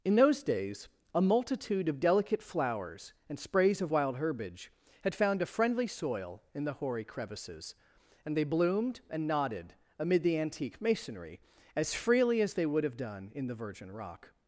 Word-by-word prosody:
In 195 +2 +4
those 270 +3 +7
days 100 - -3 0.2
a 170 - +3
multitude 215 -2 +2
of 150 -4 -1
delicate 200 +6 +3
flowers - - -4 0.2
and - - -8
sprays 195 0 +3
of 175 -4 -2
wild 140 -5 +1
herbage 115 - -5 0.3
had 195 - 0
found 200 -3 +2
a - - +2
friendly 235 +5 +1
soil 95 - -5
in 145 - -4
the 145 -2 -3
hoary 125 -5 -4
crevices, - - -10 0.5
and 150 0 -3
they 155 - +3
bloomed 180 - +1
and 160 -1 -3
nodded 135 - -2 0.2
amid 175 +2 +3
the 170 -2 +3
antique 155 +6 -5
masonry 120 - -2 0.3
as 155 0 0
freely 235 -1 +4
as 205 -3 +1
they 175 - 0
would 155 0 +1
have 140 -5 -2
done 105 -6 -9
in 135 -3 -4
the 125 - -6
virgin 105 -4 -11
rock. 110 0 -13
155 Hz, 175 wpm, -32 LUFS, 125-200 Hz, 0.5 s, those